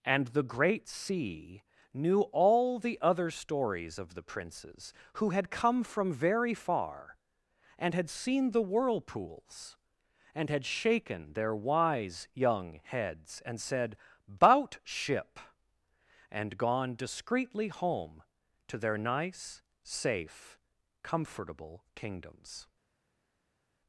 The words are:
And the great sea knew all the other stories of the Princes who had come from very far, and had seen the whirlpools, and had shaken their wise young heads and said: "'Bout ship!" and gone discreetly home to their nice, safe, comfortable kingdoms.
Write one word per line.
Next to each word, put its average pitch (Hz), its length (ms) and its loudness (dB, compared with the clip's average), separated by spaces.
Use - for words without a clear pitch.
And 135 240 2
the 135 160 2
great 135 440 0
sea 92 720 -6
knew 170 280 4
all 233 480 6
the 233 220 -2
other 170 280 4
stories 101 720 -2
of 90 160 -10
the 87 80 -8
Princes - 680 -12
who 214 140 0
had 185 220 0
come 240 320 2
from 190 280 -2
very 208 420 2
far, 87 640 -2
and 170 160 0
had 170 160 0
seen 262 420 0
the 233 100 2
whirlpools, 190 1160 -4
and 151 160 -2
had 143 160 0
shaken 98 680 0
their 110 220 0
wise 123 760 0
young 98 480 2
heads 85 600 -6
and 120 160 -8
said: 120 380 -4
"'Bout 226 580 6
ship!" - 540 -4
and 104 260 -4
gone 123 400 0
discreetly 220 720 -4
home 92 540 -4
to 120 100 -8
their 107 180 0
nice, 131 680 -4
safe, - 760 -4
comfortable 82 840 -6
kingdoms. - 760 -12